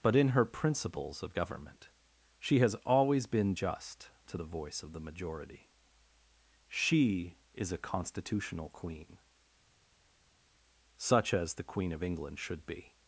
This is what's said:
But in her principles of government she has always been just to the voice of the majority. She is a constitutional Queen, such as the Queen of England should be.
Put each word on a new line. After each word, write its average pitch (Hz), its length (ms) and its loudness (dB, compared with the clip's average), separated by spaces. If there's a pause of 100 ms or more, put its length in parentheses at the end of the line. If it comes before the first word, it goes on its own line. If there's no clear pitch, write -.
But 113 140 4
in 139 140 8
her 123 160 6
principles - 760 -4
of 90 120 -10
government - 580 -6 (500)
she 131 200 4
has 110 140 6 (100)
always 135 420 4
been 101 300 2
just - 560 -6 (160)
to - 100 -8
the 85 80 -4
voice 80 400 -8
of 76 80 -12
the 80 80 -10
majority. 80 720 -10 (960)
She 98 720 2 (160)
is 95 180 -6
a 87 60 -2
constitutional 90 960 -6
Queen, 82 480 -12 (1800)
such - 380 4
as 85 200 0
the - 100 -10
Queen 92 280 -2
of 80 120 -4
England 73 340 -4
should 78 260 -8
be. 80 300 -12 (140)